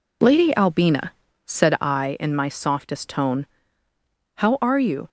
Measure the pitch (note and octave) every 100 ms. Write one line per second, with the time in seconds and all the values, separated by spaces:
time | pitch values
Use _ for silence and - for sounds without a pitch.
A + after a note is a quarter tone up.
0 | _ _ A#3 D4+ E4+ - F#3+ E3 F3 C#3+
1 | - _ _ _ - - E3 D3+ C#3+ C#3
2 | C#3 C#3 D3+ D3 C#3+ - D3+ C#3+ - C#3+
3 | - - C3+ C3 D3 _ _ _ _ _
4 | _ _ _ - G#3 C4+ A#3+ C#4 A#3+ C#3+
5 | -